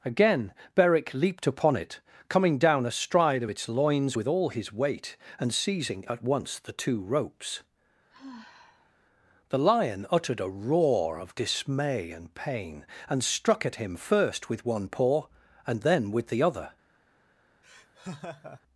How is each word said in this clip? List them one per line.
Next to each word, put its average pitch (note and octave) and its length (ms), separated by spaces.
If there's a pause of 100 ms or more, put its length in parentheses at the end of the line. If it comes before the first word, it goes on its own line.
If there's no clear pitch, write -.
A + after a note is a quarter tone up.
Again C3+ 500 (200)
Beric F3 400
leaped F3+ 320
upon C#3+ 300
it, - 260 (260)
coming F#3 300
down C#3 300
astride C#3 560
of A2 80
its - 180
loins C#3 500
with G#2+ 140
all E3+ 220
his A#2 220
weight, A#2 440 (240)
and A#2+ 140
seizing C3 520
at A#2 160
once B2+ 380
the - 140
two A#2+ 260
ropes. A2 640 (1900)
The C3+ 100
lion C3+ 520
uttered D#3 280
a G2 100
roar G2+ 680
of F#2 160
dismay C3 760
and E2 240
pain, F2+ 500 (240)
and C3 140
struck - 420
at B2 100
him F#2 220
first G3 500
with A2+ 180
one G#2 240
paw C3+ 380 (380)
and A2+ 160
then C#3 300
with A2+ 160
the A#2+ 160
other. A2+ 280 (2000)